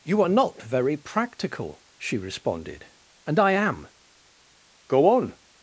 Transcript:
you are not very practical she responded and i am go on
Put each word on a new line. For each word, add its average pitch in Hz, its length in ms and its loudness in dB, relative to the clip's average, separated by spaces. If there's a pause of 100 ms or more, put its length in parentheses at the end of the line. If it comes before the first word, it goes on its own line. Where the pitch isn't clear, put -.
you 202 200 2
are 180 80 4
not 220 340 2
very 127 320 0
practical 151 880 -6 (140)
she - 200 -6
responded 85 680 -6 (420)
and 156 100 0
i 196 140 4
am 185 380 -2 (960)
go 143 220 4
on 220 260 0 (280)